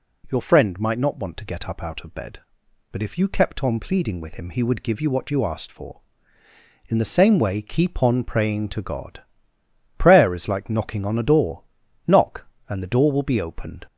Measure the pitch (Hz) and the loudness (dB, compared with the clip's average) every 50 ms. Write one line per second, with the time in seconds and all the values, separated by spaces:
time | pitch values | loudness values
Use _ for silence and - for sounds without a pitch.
0 | _ _ _ _ - - 135 123 - - 175 151 120 101 87 92 110 110 113 117 | _ _ _ _ -10 -4 -4 -4 2 4 6 6 6 4 0 -2 -2 -2 0 0
1 | 131 147 - 135 107 90 - - 107 - 107 - - - 90 - 85 80 78 - | -2 -2 -2 -4 -8 -8 -8 -10 -8 -8 -8 -6 -6 -8 -6 -6 -8 -8 -8 -10
2 | - 78 - - 60 55 - - _ _ _ _ _ _ _ _ _ _ - 107 | -14 -12 -12 -10 -8 -8 -8 -10 _ _ _ _ _ _ _ _ _ _ -6 -6
3 | 107 101 - - 190 196 - - 180 - - - - 127 113 113 - - 190 190 | -6 -4 0 0 0 2 2 2 0 0 0 -2 0 0 0 -2 -2 -2 -2 0
4 | 151 120 90 87 80 80 - - 85 87 80 127 120 117 127 104 - - 110 107 | 0 -2 -4 -6 -8 -8 -10 -10 -10 -6 -2 -2 0 0 -2 -2 -2 -4 -4 -2
5 | 147 147 127 131 - - 143 139 110 87 78 - - - - - 76 67 - - | -2 -2 -2 -2 -4 -2 -2 -2 -2 -2 -4 -6 -8 -10 -10 -14 -14 -14 -14 -18
6 | _ _ _ _ _ _ _ _ _ _ - - _ _ _ _ _ - 113 113 | _ _ _ _ _ _ _ _ _ _ -20 -20 _ _ _ _ _ -4 -2 0
7 | 107 - 127 139 190 226 214 170 117 95 92 107 107 - - 156 175 180 - - | 0 2 4 4 6 6 6 4 2 0 -2 -4 -8 -4 -2 -2 -2 0 0 0
8 | 131 120 120 127 120 - - 113 107 107 107 104 107 101 - 107 92 - 71 65 | 2 2 2 0 -4 -2 -2 0 0 0 0 -2 -4 -4 -6 -8 -6 -6 -8 -8
9 | 65 - _ - _ _ _ _ _ _ _ _ _ _ _ _ _ _ _ _ | -8 -12 _ -20 _ _ _ _ _ _ _ _ _ _ _ _ _ _ _ _
10 | - 170 190 175 117 95 90 87 - - 98 101 - - 110 113 - - - 104 | 6 8 8 8 8 4 0 -4 -2 -2 -2 -4 -2 -2 -2 -2 -2 -2 -6 -6
11 | 95 101 110 117 113 143 151 160 113 82 73 - _ _ _ _ _ _ _ _ | -4 -2 -2 -2 2 2 2 2 2 0 -6 -10 _ _ _ _ _ _ _ _
12 | _ - 190 175 - - _ - - - _ _ _ - 101 95 95 92 110 123 | _ 4 4 4 4 2 _ -18 -18 -18 _ _ _ -8 -6 -6 -4 0 2 2
13 | 143 151 135 143 139 147 131 104 85 82 - - - 92 82 85 - - _ | 2 4 2 0 -2 0 -2 -2 -2 -4 -6 -8 -10 -10 -12 -14 -18 -20 _